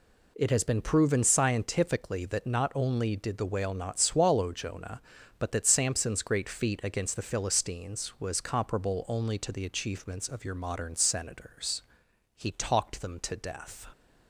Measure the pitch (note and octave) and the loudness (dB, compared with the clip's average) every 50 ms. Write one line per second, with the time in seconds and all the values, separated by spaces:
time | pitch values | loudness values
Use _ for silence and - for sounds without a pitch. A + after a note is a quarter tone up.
0 | _ _ - _ _ _ _ - C#3 B2+ C3 A2+ - - A#2+ G#2+ - - - D#3 | _ _ -20 _ _ _ _ 0 2 4 4 2 4 2 2 0 2 4 6 6
1 | D#3 D3 C#3+ B2+ A#2 - - - C3+ C3 B2 A2+ G#2 - - F3 E3+ - - - | 6 6 6 4 6 6 6 6 4 4 4 2 0 0 2 2 2 2 2 -2
2 | - - G2+ F2+ F2+ G2 - G#2 - B2+ A#2+ A#2+ C3 C#3 - C#3 C3 C3 B2+ A#2 | -2 -4 -4 -4 -2 -2 -4 -4 -2 0 0 0 0 0 0 0 0 2 2 2
3 | A#2 A2 G#2 G2 - A2+ G2 - G#2 F#2 G#2 G2 G2 F#2+ F#2+ F#2 F2 F#2 - - | 2 2 0 -2 -2 -6 -2 -2 -2 0 0 0 0 0 -2 -4 -4 -4 0 0
4 | - - - D3+ E3+ F#3 D#3 A2+ F#2 - - - - E2+ F#2+ F#2 F2 - - - | 0 2 4 4 6 6 6 4 2 0 -4 -6 -8 -8 -8 -8 -10 -10 -12 -12
5 | _ - - - - - - _ A2 - - A2 - - - - C3 C3 B2+ - | _ -20 -20 -20 -20 -20 -4 _ -4 0 0 2 4 6 4 6 4 2 0 0
6 | - A#2+ G#2+ - - - A2 G2+ F#2+ - - - B2+ A2+ G2+ - - G2+ - G#2 | 0 0 0 -2 0 2 0 0 0 -4 -4 0 0 0 0 0 -4 -4 -2 -2
7 | F#2 - - - - - - A2 G2 F#2+ - - - - F2+ E2+ F2 F#2+ G#2 - | -2 -2 -4 -6 -4 -2 -2 -2 0 2 2 0 0 0 -6 -8 -8 -10 -8 -8
8 | - - - - G#2+ F#2+ F2+ - - - - A#2+ A2 - - G#2 F#2 G2 F#2+ F2+ | -8 -8 -8 -6 -6 -4 -4 -4 -4 0 0 0 0 0 -2 -2 0 0 -2 -2
9 | - - A#2 A2+ A2+ A2+ G#2+ G2+ - - G#2 G2 F#2+ F2 - - - A2 F#2+ - | -2 -2 -2 0 0 0 0 -2 -4 -6 -6 -6 -6 -4 -4 -4 -4 -4 -4 -4
10 | - - F2+ F#2 - - - A#2 - G2 F#2 F2+ F2+ F2 F2 E2+ E2+ E2 E2 - | -6 -8 -8 -6 -6 -8 -8 -8 -8 -6 -6 -4 -4 -4 -4 -4 -6 -6 0 2
11 | - - - F2 E2 - - - - - - - - - - - - _ _ _ | 2 2 2 0 -6 -8 -14 -16 -18 -18 -14 -8 -6 -6 -6 -6 -8 _ _ _
12 | _ _ _ _ _ _ _ _ - A2 - - - - B2 A2 - - - - | _ _ _ _ _ _ _ _ -6 -6 -4 -4 0 2 2 2 2 0 -12 -10
13 | - F#2 F2 E2+ - - F#2 F2 - F2+ - - - - - - - - - _ | -8 -8 -8 -8 -6 -6 -6 -6 -6 -8 -8 -8 -12 -14 -16 -16 -16 -18 -20 _
14 | _ _ _ _ _ | _ _ _ _ _